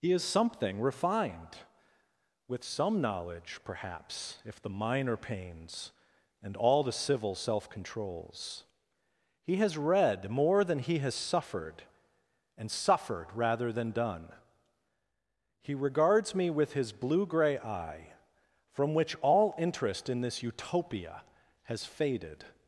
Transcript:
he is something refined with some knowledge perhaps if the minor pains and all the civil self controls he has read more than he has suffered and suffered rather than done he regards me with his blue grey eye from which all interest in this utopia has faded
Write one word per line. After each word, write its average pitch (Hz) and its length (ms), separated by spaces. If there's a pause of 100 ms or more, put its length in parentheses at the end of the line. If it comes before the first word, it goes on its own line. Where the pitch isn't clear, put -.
he 170 100
is 180 120
something 117 580
refined 131 760 (880)
with 123 160
some 196 380
knowledge 87 640
perhaps - 800
if - 160
the 107 100
minor 117 460
pains 90 760 (500)
and 101 160
all 131 240
the 131 100
civil 110 440
self - 340
controls 90 960 (760)
he 180 140
has 196 200
read 143 540
more 160 320
than 170 160
he 160 180
has 139 160
suffered 85 680 (760)
and 110 140
suffered 101 640
rather 117 360
than 113 200
done 101 400 (1300)
he 143 160
regards 156 580
me 180 160
with 151 240
his 120 200
blue 156 340
grey 156 320
eye 82 540 (580)
from 147 240
which 156 220
all 185 420
interest 165 500
in 123 120
this 123 220
utopia 117 840 (380)
has 110 220
faded 98 600 (220)